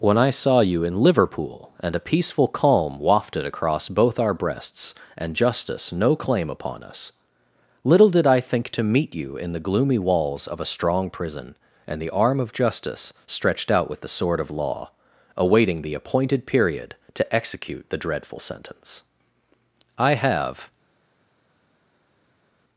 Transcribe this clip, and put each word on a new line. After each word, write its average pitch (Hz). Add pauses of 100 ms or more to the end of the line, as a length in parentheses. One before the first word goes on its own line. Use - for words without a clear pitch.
When 104
I 131
saw 127
you 90
in 87
Liverpool, 90
and 85
a -
peaceful 160
calm 85
wafted 82
across 76
both 110
our 110
breasts, - (200)
and 82
justice -
no 107
claim 101
upon 62
us, - (720)
little 185
did 170
I 131
think 120
to 117
meet 113
you 71
in 87
the 85
gloomy 110
walls 85
of 78
a 80
strong 90
prison, 73 (320)
and 78
the 80
arm 120
of 117
justice - (140)
stretched -
out 90
with 73
the -
sword 87
of 76
law, 73 (480)
awaiting 92
the 76
appointed 131
period 82 (180)
to -
execute 76
the -
dreadful 76
sentence. - (960)
I 139
have 82 (2000)